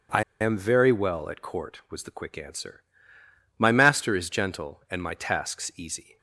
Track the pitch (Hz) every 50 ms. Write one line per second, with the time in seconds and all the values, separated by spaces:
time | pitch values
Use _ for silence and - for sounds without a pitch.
0 | _ _ - 98 110 _ _ _ 110 113 110 98 95 110 123 127 127 131 120 101
1 | 101 95 87 82 76 - - - - - - 90 76 - - - _ _ 82 78
2 | - - _ - - 76 - 78 73 71 - - - - - - _ _ _ _
3 | _ - - - - _ _ _ _ _ _ _ 113 113 113 127 139 143 139 -
4 | - 120 104 92 87 - - 113 101 95 90 - 78 71 71 _ _ _ 92 90
5 | 90 82 85 _ - - 95 85 76 - - - - - _ - 87 80 - -
6 | - _ _ _